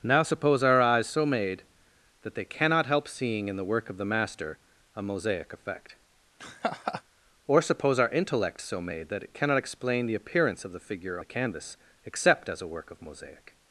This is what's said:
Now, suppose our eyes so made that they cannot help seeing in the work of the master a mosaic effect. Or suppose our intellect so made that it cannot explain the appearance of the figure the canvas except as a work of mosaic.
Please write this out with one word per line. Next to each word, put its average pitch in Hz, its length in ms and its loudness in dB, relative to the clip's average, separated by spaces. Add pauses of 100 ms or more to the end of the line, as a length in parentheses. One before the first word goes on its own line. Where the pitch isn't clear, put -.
Now, 135 200 4
suppose 147 400 2
our 127 180 8
eyes 120 260 4
so 151 200 0
made 104 380 0 (580)
that 110 120 -10
they 104 100 -6
cannot 160 420 2
help 143 220 0
seeing 110 400 -2
in 98 80 -4
the 95 80 -4
work 110 260 -2
of 95 80 -10
the 101 60 -4
master 98 540 -2 (380)
a 107 60 -6
mosaic 98 500 -4
effect. - 440 -12 (1500)
Or 147 160 6
suppose 135 360 0
our 120 120 4
intellect 120 500 -2
so 95 200 -6
made 82 280 -8
that 101 140 -4
it - 120 -18
cannot 143 220 2
explain 123 500 -2
the 113 80 0
appearance 123 500 0
of 92 80 -10
the 87 80 -10
figure 90 380 -8
the 82 60 -12
canvas 113 520 -6 (280)
except - 440 2
as 85 120 -8
a 92 60 -8
work 80 220 -10
of - 120 -18
mosaic. 71 560 -18 (140)